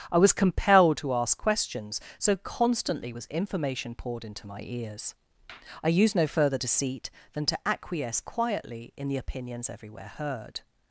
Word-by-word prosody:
I 170 - +4
was 195 +3 +9
compelled 185 -3 +6
to 135 -3 -3
ask 120 -4 +2
questions, 110 - -1 0.2
so 205 -2 +4
constantly 235 - -1
was 120 -1 -10
information 145 -8 -3
poured 120 -1 -8
into 105 -1 -11
my 100 0 -11
ears. 115 -4 -7 0.7
I 155 - 0
used 200 +6 +5
no 165 -4 +4
further 145 -3 +2
deceit 130 0 0 0.2
than 150 0 -4
to - - +2
acquiesce 160 - -2
quietly 205 - -4
in 140 0 -5
the 140 - -1
opinions 125 -2 -7
everywhere 105 -2 -13
heard. 140 -7 -6
135 Hz, 155 wpm, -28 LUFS, 120-175 Hz, 0.7 s, was